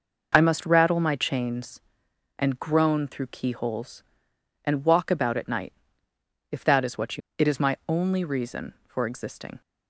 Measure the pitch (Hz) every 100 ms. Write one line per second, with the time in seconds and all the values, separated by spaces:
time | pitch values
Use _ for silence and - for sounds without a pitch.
0 | _ _ _ 147 165 160 160 165 170 170
1 | 160 143 - 131 123 120 - - _ _
2 | _ _ _ - 139 123 156 156 156 151
3 | 143 - 131 - 127 117 120 110 131 -
4 | _ _ _ _ _ _ - 143 151 165
5 | - 170 123 120 - 113 92 _ _ _
6 | _ _ _ _ _ 147 - 139 127 -
7 | 113 - _ - 147 135 139 135 - 165
8 | 185 185 165 135 120 65 - _ _ -
9 | 117 127 - - - - _ _